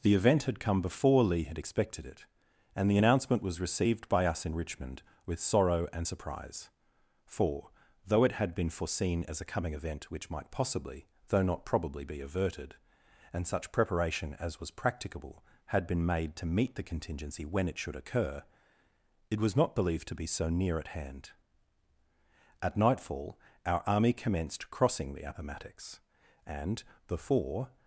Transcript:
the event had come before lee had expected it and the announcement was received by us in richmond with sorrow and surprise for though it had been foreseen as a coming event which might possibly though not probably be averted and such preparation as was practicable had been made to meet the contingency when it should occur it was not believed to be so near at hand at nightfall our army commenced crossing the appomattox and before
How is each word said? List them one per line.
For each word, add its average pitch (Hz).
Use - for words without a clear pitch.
the 104
event 120
had -
come 95
before 131
lee 87
had 78
expected -
it -
and 98
the 101
announcement 117
was 90
received 104
by 92
us 82
in 80
richmond 73
with 85
sorrow 87
and 82
surprise -
for 73
though 110
it 123
had 95
been 85
foreseen 87
as 85
a 82
coming 82
event 76
which -
might 73
possibly 69
though 98
not 90
probably 73
be 73
averted 73
and 87
such -
preparation 85
as 85
was 82
practicable -
had 98
been 85
made 82
to 82
meet 101
the -
contingency 76
when 90
it -
should -
occur 71
it 104
was 104
not 147
believed 85
to -
be 78
so 82
near 87
at -
hand 69
at 92
nightfall 101
our 87
army 107
commenced -
crossing 71
the 73
appomattox -
and 78
before 98